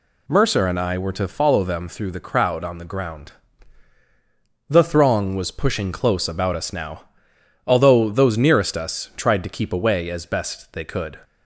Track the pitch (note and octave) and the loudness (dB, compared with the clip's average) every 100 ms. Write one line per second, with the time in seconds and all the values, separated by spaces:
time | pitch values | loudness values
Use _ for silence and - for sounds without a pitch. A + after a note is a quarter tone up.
0 | _ _ - E3+ A3 A#2+ F#2 F2+ F2+ F#2 | _ _ 0 2 4 2 2 0 -2 -2
1 | F#2+ F#2 F#2+ - D3 A#2+ F#2 E2+ F2 - | -4 -4 -6 0 2 2 2 -4 -6 -6
2 | G2+ F2 - B2+ G2 E2 E2+ E2+ E2+ F#2+ | -6 -6 -4 -2 0 -2 -8 -10 -8 -8
3 | F2+ D#2 F2 - _ _ - - - _ | -8 -10 -16 -20 _ _ -20 -20 -20 _
4 | _ _ _ _ _ _ _ D#3 D#3+ D3+ | _ _ _ _ _ _ _ 4 6 4
5 | C#3 G#2+ G2 F#2+ F#2 - C3+ - G2 E2+ | 4 4 0 -2 -4 0 0 0 -4 0
6 | B2 F#2 - E2 F#2 E2 - F2 D#2 D#2 | 0 0 -2 -2 -2 -2 -6 -8 -8 -12
7 | _ _ _ _ _ _ - B2+ C#3 B2 | _ _ _ _ _ _ 0 4 6 6
8 | A2 A2 C3+ A2 C#3+ C3 F#2 E2+ D#2+ - | 4 2 2 4 4 4 0 -6 -8 -10
9 | - - A#2+ G#2 F#2 - G#2 F#2 A2 F#2+ | -14 -4 0 0 -4 -6 -4 0 0 0
10 | E2+ F2 - F#2+ - - - - D#2+ F#2 | -2 -8 -6 -6 -6 -12 -14 -12 -8 -8
11 | D#2+ C#2+ - _ | -8 -12 -20 _